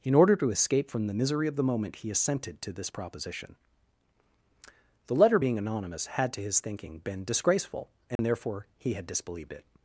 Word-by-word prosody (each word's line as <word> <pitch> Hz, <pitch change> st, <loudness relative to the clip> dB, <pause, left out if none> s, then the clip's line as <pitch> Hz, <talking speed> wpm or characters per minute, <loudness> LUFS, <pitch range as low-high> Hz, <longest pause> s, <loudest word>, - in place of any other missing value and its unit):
In 130 Hz, +1 st, +2 dB
order 185 Hz, +7 st, +10 dB
to 140 Hz, -9 st, 0 dB
escape 135 Hz, +7 st, +3 dB
from 115 Hz, -3 st, -3 dB
the 105 Hz, -, -4 dB
misery 145 Hz, +8 st, +1 dB
of 150 Hz, -2 st, -4 dB
the 135 Hz, -2 st, +2 dB
moment 110 Hz, -5 st, -3 dB
he 110 Hz, -, -8 dB
assented 140 Hz, +6 st, 0 dB
to -, -, -7 dB
this -, -, -6 dB
proposition. -, -, -9 dB, 1.5 s
The 120 Hz, -, -2 dB
letter 215 Hz, -, +8 dB
being 130 Hz, -, +1 dB
anonymous 100 Hz, -6 st, -4 dB
had 130 Hz, -3 st, -1 dB
to -, -, -6 dB
his 100 Hz, -1 st, +3 dB
thinking 100 Hz, -7 st, -10 dB
been 95 Hz, +3 st, -8 dB
disgraceful 175 Hz, -, +1 dB, 0.2 s
and 120 Hz, -2 st, -2 dB
therefore 115 Hz, -3 st, -3 dB
he 125 Hz, -, -3 dB
had 100 Hz, -4 st, -10 dB
disbelieved 85 Hz, -3 st, -6 dB
it. -, -, -14 dB
115 Hz, 190 wpm, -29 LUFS, 100-140 Hz, 1.5 s, order